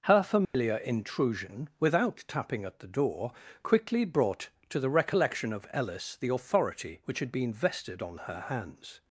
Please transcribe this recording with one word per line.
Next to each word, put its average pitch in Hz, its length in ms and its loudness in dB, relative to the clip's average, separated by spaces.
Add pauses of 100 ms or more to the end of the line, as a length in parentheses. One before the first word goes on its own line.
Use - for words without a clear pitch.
Her 196 180 8
familiar 127 540 2
intrusion, 113 920 -2 (100)
without 170 480 2
tapping 117 380 -4
at 92 140 -10
the 110 80 -16
door, 104 460 -2 (280)
quickly 226 420 2
brought 135 460 0 (200)
to 151 100 -4
the 131 100 0
recollection 151 640 2
of 104 180 -8
Ellis 104 440 -6
the 127 140 -4
authority 123 760 -2
which - 160 -6
had 127 120 -4
been 123 220 -2
vested 107 480 -4
on 87 160 -8
her 85 320 -8
hands. 101 500 -6 (200)